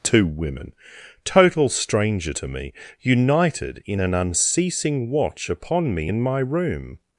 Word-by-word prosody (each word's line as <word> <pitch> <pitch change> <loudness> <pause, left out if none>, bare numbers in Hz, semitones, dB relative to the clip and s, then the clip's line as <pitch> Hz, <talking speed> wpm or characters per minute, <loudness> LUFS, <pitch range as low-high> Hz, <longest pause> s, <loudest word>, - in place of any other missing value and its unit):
Two 110 -4 +5
women, 75 -4 -7 0.5
total 180 -7 +5
stranger 105 -9 -1
to 70 - -6
me, 65 +1 -9 0.3
united 135 +6 +1
in 100 -2 -3
an 90 -1 -1
unceasing 130 - +1
watch 150 - -2
upon 165 - -2
me 80 +1 -4
in 110 +5 -2
my 130 +2 -1
room! 130 - -4
115 Hz, 135 wpm, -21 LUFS, -, 0.5 s, Two